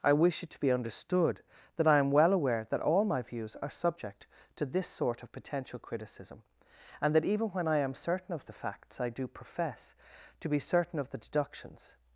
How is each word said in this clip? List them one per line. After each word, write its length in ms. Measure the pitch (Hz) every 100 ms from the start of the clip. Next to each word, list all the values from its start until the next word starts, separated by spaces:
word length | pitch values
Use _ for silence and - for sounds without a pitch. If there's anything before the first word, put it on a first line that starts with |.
I 100 | 139
wish 280 | 147 175 -
it 60 | 165
to 80 | -
be 120 | 139
understood 680 | 127 117 - - 180 156 107 _ - -
that 120 | - 156
I 120 | 147
am 120 | 139
well 220 | 143 165
aware 320 | 190 139 113
that 160 | 110 131
all 240 | 143 175
my 160 | 214 139
views 340 | 117 120 110 -
are 120 | -
subject 580 | - 175 160 107 - - - -
to 100 | -
this 220 | 135 175 -
sort 340 | - 131 117
of 100 | 113
potential 480 | 127 - 139 127 117
criticism, 640 | - 110 107 - 92 - _ _ _ - - -
and 120 | 151
that 120 | 156
even 240 | - 208 220
when 180 | 180 160
I 100 | 156
am 160 | 135
certain 400 | 131 - 185 -
of 120 | 160
the 80 | -
facts 460 | - 113 - - -
I 100 | 123
do 180 | 117 127
profess 680 | - - - 160 - - - - - - _
to 100 | 156
be 100 | 147
certain 400 | - 175 170 160
of 100 | 131
the 80 | 123
deductions. 800 | - 151 143 - - - - - _